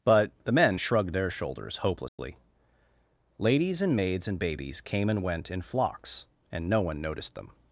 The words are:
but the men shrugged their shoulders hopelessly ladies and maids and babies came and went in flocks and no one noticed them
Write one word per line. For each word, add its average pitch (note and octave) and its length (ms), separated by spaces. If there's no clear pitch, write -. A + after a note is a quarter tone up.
but G#2+ 280
the A#2 60
men A#2+ 280
shrugged G2+ 360
their F#2+ 160
shoulders C2 480
hopelessly C2 600
ladies E3 440
and E3 160
maids F#2 320
and F#2+ 100
babies D2 420
came G2+ 300
and G#2 120
went E2+ 280
in F#2 120
flocks - 640
and E2+ 180
no A2 120
one D#2 200
noticed D2+ 320
them - 180